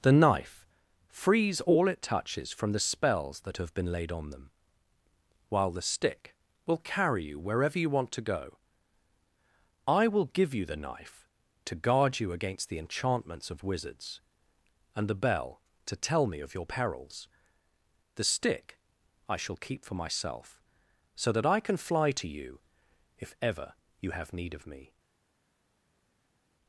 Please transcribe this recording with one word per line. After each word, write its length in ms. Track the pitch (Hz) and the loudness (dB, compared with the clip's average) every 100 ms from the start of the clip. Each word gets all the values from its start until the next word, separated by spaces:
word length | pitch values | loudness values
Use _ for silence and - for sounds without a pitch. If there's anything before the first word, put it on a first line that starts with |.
The 80 | 131 | 10
knife 540 | 143 160 85 - - - _ _ _ _ | 10 10 6 -2 -20 -20 _ _ _ _
frees 520 | - - 226 208 175 | -2 4 4 4 0
all 260 | - 165 190 | 4 6 4
it 140 | 175 | 0
touches 500 | - - - - 64 | -2 -2 -2 -8 -8
from 200 | - 107 | -4 -2
the 80 | 104 | 0
spells 640 | - - 147 95 71 - | -2 2 2 2 -2 -10
that 160 | - - | -10 -6
have 140 | 85 | -4
been 160 | - 90 | -2 -2
laid 200 | 85 85 | -2 -4
on 200 | 82 76 | -6 -8
them; 180 | 67 67 _ _ _ _ _ _ _ _ _ _ | -12 -18 _ _ _ _ _ _ _ _ _ _
while 200 | 101 95 | 0 0
the 140 | 87 | -2
stick 500 | - - 156 - - _ _ _ | -4 0 -2 -2 -20 _ _ _
will 140 | - 165 | -4 -4
carry 460 | - 196 180 107 | -2 0 0 0
you 140 | 76 73 | -4 -8
wherever 380 | 92 113 147 175 | -2 0 2 0
you 100 | 160 | 0
want 240 | 139 123 | 0 -2
to 140 | - 110 | -6 -4
go. 300 | 87 65 - _ _ _ _ _ _ _ _ _ _ _ _ - | -4 -6 -18 _ _ _ _ _ _ _ _ _ _ _ _ 2
I 180 | 175 226 | 4 6
will 300 | 208 151 - | 4 2 2
give 180 | 180 | 2
you 100 | 123 | 2
the 140 | 80 76 | -2 -4
knife 480 | 71 - - - _ _ _ _ | -6 -10 -16 -20 _ _ _ _
to 100 | - | -10
guard 460 | 80 120 131 139 - | -2 2 4 4 2
you 100 | 104 | -4
against 380 | 85 95 95 - | -2 -4 -6 -6
the 100 | 82 | -6
enchantments 720 | 82 - 127 123 80 85 - | -6 -2 0 0 -2 -12 -10
of 140 | 87 | -6
wizards, 560 | 98 87 69 64 - - _ _ _ _ _ _ _ | -4 -4 -6 -12 -16 -16 _ _ _ _ _ _ _
and 140 | - 104 | -4 -2
the 120 | 98 | 0
bell 380 | 127 90 64 - _ _ - | 0 0 -2 -14 _ _ -10
to 100 | - | -6
tell 300 | - 160 120 | 0 2 2
me 120 | 76 | -2
of 160 | 71 | -8
your 120 | 92 | -8
perils. 600 | 85 - 120 64 67 - - _ _ _ _ _ _ _ _ - | -6 -2 -2 -4 -12 -16 -18 _ _ _ _ _ _ _ _ -2
The 60 | |
stick 540 | - - 247 - - - _ _ _ _ - | 0 2 2 0 -6 -20 _ _ _ _ -4
I 100 | 95 | -4
shall 280 | - 85 | -4 -8
keep 180 | - - | -6 -10
for 120 | - | -6
myself, 680 | 92 80 - 85 60 - - _ _ _ _ _ | -6 -4 -4 -6 -8 -14 -20 _ _ _ _ _
so 160 | - 120 | -2 0
that 160 | 113 139 | 4 4
I 120 | 208 | 4
can 180 | - 190 | 2 -4
fly 340 | - 165 151 | 0 2 2
to 160 | 131 - | 0 -6
you 320 | 73 65 67 _ _ _ _ _ _ | -10 -12 -16 _ _ _ _ _ _
if 160 | - - | -16 -4
ever 320 | 120 87 69 - _ _ | -4 -4 -10 -16 _ _
you 120 | 95 | -6
have 200 | 85 80 | -6 -8
need 220 | 87 82 | -8 -8
of 140 | 76 80 | -10 -14
me. 260 | 69 65 _ _ _ _ _ _ _ _ _ _ _ _ _ _ _ _ _ | -18 -20 _ _ _ _ _ _ _ _ _ _ _ _ _ _ _ _ _